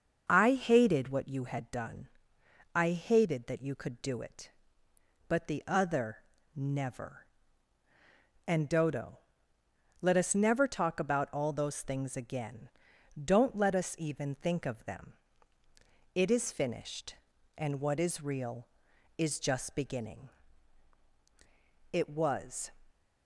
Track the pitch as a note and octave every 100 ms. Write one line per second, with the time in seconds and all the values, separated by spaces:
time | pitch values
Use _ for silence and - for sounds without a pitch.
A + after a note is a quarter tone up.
0 | _ _ - F3+ A3+ C4+ - A#3 A#3+ D3+
1 | B2+ C3+ - C3+ B2 B2 A#2 A#2+ A#2 -
2 | C#3 _ _ _ _ _ - F3 E3+ F3
3 | - A3+ G#3 C3 A#2 B2+ C#3 C3+ D3 A#2+
4 | C#3 A#2+ - - - _ _ _ _ _
5 | _ _ _ E3+ - D3 - F#3+ F#3+ D#3
6 | A2 - _ _ _ D3 C#3 C#3 C3+ -
7 | - - _ _ _ _ _ _ _ _
8 | _ _ _ _ - D#3+ C#3+ E3 E3 B2+
9 | - - _ _ _ _ _ _ _ _
10 | F3+ F3+ F3 G3 G#3+ A#3+ C#4 - E3 -
11 | C#3+ C#3+ C#3+ C#3+ D3+ D3 D3 - - C3+
12 | C3+ C3+ A#2+ C3 G#2+ A2+ - _ _ _
13 | _ - C#3+ G3 C4 G3+ G3+ F#3 F3 -
14 | D#3 C3+ C#3+ C#3 F3 F3 C3+ A2+ - F2
15 | E2+ - _ _ _ _ _ _ _ _
16 | _ F#3 F#3 A#3+ - - C3 A2 - -
17 | - - _ _ _ - D3+ C#3 C#3+ D3
18 | F3 E3 C#3+ C3+ A#2+ A#2+ - _ _ _
19 | _ - D#3+ - - B2+ - - C3 B2+
20 | G#2+ A2+ C3 _ - - _ - _ _
21 | _ _ _ _ - _ _ _ - F3
22 | - D3 D#3 A#2 B2+ - - - - _
23 | _ _